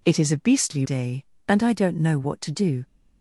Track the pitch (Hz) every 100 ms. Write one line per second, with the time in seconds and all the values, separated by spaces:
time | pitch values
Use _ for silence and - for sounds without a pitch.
0 | - 165 147 151 233 269 - 147 135 135
1 | 123 127 _ _ - 208 233 220 190 160
2 | 160 147 135 - - 143 196 127 127 _
3 | _ _